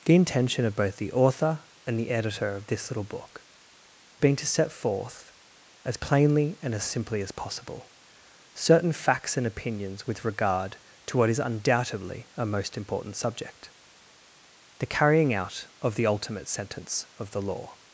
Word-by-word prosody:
The 165 - +9
intention 130 -8 +4
of 105 -2 -1
both 100 -1 0
the 105 - -5
author 135 +5 +4 0.3
and 115 -3 -1
the 115 - -3
editor 110 -4 -1
of 100 +1 -11
this 110 - -3
little 105 - -4
book 100 - -12 0.7
been 145 -2 +5
to - - -4
set - - +3
forth, - - -5 0.5
as - - -3
plainly 150 +4 +4
and 125 -5 -3
as 105 -2 -2
simply 115 -3 -2
as 95 - -7
possible, - - -9 0.6
certain 165 0 +6
facts 145 - +1
and 130 - +1
opinions 100 -2 -6
with 115 - -5
regard 100 -3 0 0.3
to - - -3
what 115 -2 +6
is 115 - +2
undoubtedly 115 -2 -1
a 120 - -1
most 100 -2 -3
important - - -6
subject - - -6 1.1
the - - -3
carrying 150 -2 +5
out 95 -4 -4
of 120 -4 0
the 115 0 +2
ultimate 105 -1 -2
sentence - - -4
of 100 - -10
the 100 - -3
law. 100 - -7
115 Hz, 160 wpm, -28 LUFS, 105-135 Hz, 1.1 s, The